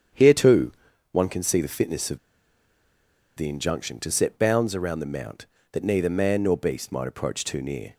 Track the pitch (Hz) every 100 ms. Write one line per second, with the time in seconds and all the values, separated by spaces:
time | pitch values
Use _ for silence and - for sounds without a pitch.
0 | _ - 139 143 131 104 62 - _ _
1 | _ 90 92 92 90 90 73 - 82 78
2 | - 71 _ _ _ _ _ _ _ _
3 | _ _ _ - 76 71 82 85 - 60
4 | 80 - 101 _ 110 117 113 95 87 80
5 | 71 71 57 - - _ _ 80 101 98
6 | 87 87 98 101 101 87 85 65 - 64
7 | 64 - 67 - - 73 67 67 50